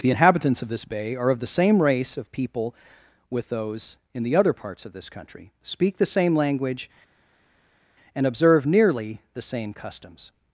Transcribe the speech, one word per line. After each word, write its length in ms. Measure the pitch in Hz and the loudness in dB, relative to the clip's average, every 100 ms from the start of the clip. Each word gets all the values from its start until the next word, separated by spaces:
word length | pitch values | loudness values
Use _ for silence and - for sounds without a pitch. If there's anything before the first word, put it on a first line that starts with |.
The 100 | 127 | 0
inhabitants 520 | 120 170 175 139 123 | 4 4 4 0 -2
of 80 | 117 | -4
this 160 | 113 | -10
bay 300 | - 107 107 | -8 -8 -6
are 140 | 127 123 | -2 -2
of 120 | 123 | -2
the 60 | 120 | -2
same 340 | - 190 214 | 2 4 4
race 340 | 151 127 127 | 4 0 -4
of 160 | - 113 | -8 -10
people 420 | - 123 123 113 _ - - _ _ _ | -6 -6 -4 -6 _ -20 -20 _ _ _
with 200 | 123 - | -6 -4
those 480 | 117 110 110 - - _ | -6 -6 -8 -12 -18 _
in 100 | 127 | -6
the 120 | 117 | 0
other 180 | 160 196 | 4 2
parts 320 | 127 104 90 | 0 -8 -14
of 80 | 104 | -16
this 160 | 92 - | -14 -16
country, 420 | - 78 90 87 _ | -16 -18 -20 -20 _
speak 360 | - - 190 - | -14 -2 -2 0
the 80 | |
same 300 | 185 196 180 | 0 2 2
language, 540 | 156 143 139 131 127 - _ _ _ _ _ _ _ _ _ _ _ _ | 2 2 0 -4 -6 -12 _ _ _ _ _ _ _ _ _ _ _ _
and 140 | 139 135 | -2 -2
observe 400 | 117 165 160 135 | 4 6 6 4
nearly 560 | 196 214 127 110 110 _ | 4 4 0 -6 -12 _
the 80 | 123 | -12
same 300 | - 123 104 | -8 -6 -8
customs. 600 | 104 107 - 87 - - _ _ | -10 -14 -14 -18 -20 -20 _ _